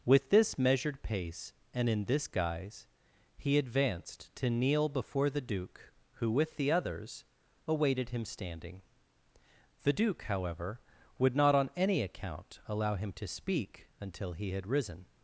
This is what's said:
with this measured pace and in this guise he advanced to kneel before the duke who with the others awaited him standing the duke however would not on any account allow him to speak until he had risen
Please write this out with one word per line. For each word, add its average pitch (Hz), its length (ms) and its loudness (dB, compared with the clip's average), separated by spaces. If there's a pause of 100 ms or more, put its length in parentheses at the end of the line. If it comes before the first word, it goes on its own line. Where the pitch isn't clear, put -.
with 131 280 6
this 214 260 6
measured 135 460 0
pace 90 500 -6 (220)
and 123 120 2
in 107 180 2
this 139 220 0
guise 85 600 -4 (500)
he 143 220 2
advanced 127 800 -2
to 127 120 0
kneel 139 400 2
before 139 400 0
the 139 120 -2
duke 98 500 -6 (220)
who 113 180 0
with 143 260 0
the 143 140 0
others 107 520 -4 (440)
awaited 139 420 0
him 120 160 -4
standing 87 560 -8 (1000)
the 143 100 2
duke 196 320 0
however 90 560 -2 (380)
would 127 180 4
not 143 180 6
on 139 220 2
any 180 260 2
account - 640 -8
allow 107 300 0
him 98 180 -4
to 98 140 -8
speak - 600 -4 (120)
until 95 320 -6
he 90 200 -4
had 95 140 -4
risen 98 400 -4 (180)